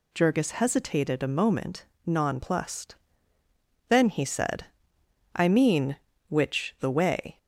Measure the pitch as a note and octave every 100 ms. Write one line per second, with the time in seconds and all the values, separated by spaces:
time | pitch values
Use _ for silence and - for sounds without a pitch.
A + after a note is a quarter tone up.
0 | _ - E3 D#3 D#3 - A#3+ C4 - D3+
1 | C#3 B2+ C3+ C#3 A3 E3 - F3+ - _
2 | - E3 D3 C3 - F3+ - - - -
3 | _ _ _ _ _ _ _ _ _ B3
4 | A#3+ - C#3 - - - - _ _ _
5 | _ _ _ - F3 G#3+ C4 D#3+ C3+ C#3
6 | _ _ _ D3+ C3+ - - _ C3+ C3+
7 | F3+ - - -